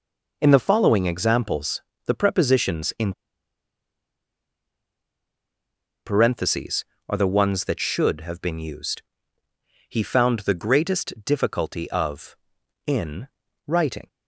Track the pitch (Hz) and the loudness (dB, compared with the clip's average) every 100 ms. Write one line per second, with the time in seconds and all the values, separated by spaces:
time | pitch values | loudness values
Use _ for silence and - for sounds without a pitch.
0 | _ _ _ _ 147 139 - 214 190 107 | _ _ _ _ 6 6 6 4 6 4
1 | 92 87 107 120 117 76 76 - _ _ | 2 0 2 2 2 -4 -4 -10 _ _
2 | - 123 202 - 131 131 - 80 78 - | -4 0 2 2 2 2 2 -4 -6 -4
3 | 107 92 _ _ _ _ _ _ _ _ | -4 -4 _ _ _ _ _ _ _ _
4 | _ _ _ _ _ _ _ _ _ _ | _ _ _ _ _ _ _ _ _ _
5 | _ _ _ _ _ _ _ _ _ _ | _ _ _ _ _ _ _ _ _ _
6 | - 104 117 123 90 - - - - _ | -2 4 4 2 -4 -4 -6 -8 -10 _
7 | - 98 98 98 98 95 - 85 - - | -6 0 2 2 2 0 -4 -4 -4 0
8 | 143 78 85 85 87 80 80 71 - - | 0 -2 -8 -6 -6 -6 -8 -8 -10 -12
9 | _ _ _ _ _ _ _ _ _ 117 | _ _ _ _ _ _ _ _ _ -6
10 | 104 127 123 113 - 87 104 135 160 185 | -2 0 2 0 -2 -2 0 0 0 -6
11 | - - - 143 - - 82 87 85 92 | -6 -12 -4 -2 0 -2 -4 -6 -4 -2
12 | 78 73 - _ _ _ _ _ - 131 | -2 -6 -16 _ _ _ _ _ -4 -4
13 | 82 78 135 _ _ _ - 170 156 - | -4 -8 -12 _ _ _ -4 -2 -2 -6
14 | - _ | -16 _